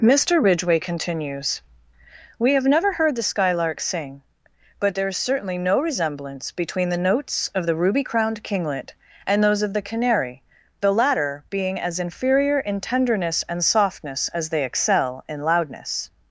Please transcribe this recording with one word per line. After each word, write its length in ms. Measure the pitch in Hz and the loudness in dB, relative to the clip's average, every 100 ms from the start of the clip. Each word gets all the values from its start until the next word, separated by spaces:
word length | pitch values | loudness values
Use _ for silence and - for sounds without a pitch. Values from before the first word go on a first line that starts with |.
Mister 380 | 226 277 - 339 | 6 4 4 4
Ridgway 400 | 208 175 175 165 | 4 2 2 0
continues: 800 | - 170 - 165 147 139 139 - _ - _ _ - - - _ | 0 -4 -2 -4 -4 -4 -6 -6 _ -20 _ _ -20 -20 -20 _
"We 160 | 240 | 2
have 100 | 277 | 4
never 300 | 262 294 403 | 4 4 2
heard 220 | - 320 240 | 2 2 2
the 60 | |
skylark 600 | 220 - 185 175 165 - | -4 0 2 2 0 -2
sing, 400 | - 175 139 139 _ _ _ _ _ _ | -4 -4 -6 -12 _ _ _ _ _ _
but 140 | 202 | -2
there 160 | 190 196 | 0 -4
is 80 | 190 | -2
certainly 400 | - 269 196 180 | -2 -2 -2 -2
no 240 | 180 208 | 2 2
resemblance 720 | 320 226 160 143 139 139 - | 2 -2 -2 -2 -10 -10 -10
between 360 | - 170 185 180 | -6 -4 -2 0
the 160 | 175 | 0
notes 460 | 185 240 - - - | 2 2 0 -6 -4
of 140 | 196 | -2
the 100 | 170 | -2
Ruby 280 | 160 180 233 | 2 2 2
crowned 400 | 269 233 220 214 | 0 0 0 -4
Kinglet 500 | - 196 160 135 - - _ - | -4 -2 -2 -4 -8 -20 _ -10
and 180 | - 208 | 0 4
those 200 | 208 208 | 4 2
of 100 | 202 | 0
the 80 | 202 | -2
canary, 640 | - 226 247 202 127 127 _ _ _ _ | -4 -2 2 2 0 -8 _ _ _ _
the 120 | 202 | 2
latter 520 | 202 269 220 143 143 _ | 4 2 2 0 -4 _
being 300 | 196 185 190 | -4 -2 -2
as 200 | 175 170 | -4 -4
inferior 600 | 175 - 262 269 285 285 | -6 -2 2 2 2 0
in 200 | 208 202 | -2 -4
tenderness 640 | - 254 247 214 170 160 - | -2 0 2 0 0 -4 -4
and 160 | 175 | -2
softness 640 | 170 226 202 - 147 135 - | 0 2 2 -2 -10 -6 -4
as 160 | 170 160 | -4 -2
they 140 | 160 | -2
excel 600 | 131 - - 185 131 127 - | -2 -2 2 2 2 -4 -10
in 140 | 147 | -4
loudness." 720 | 151 170 151 123 - - - _ _ | 0 0 0 -8 -10 -10 -10 _ _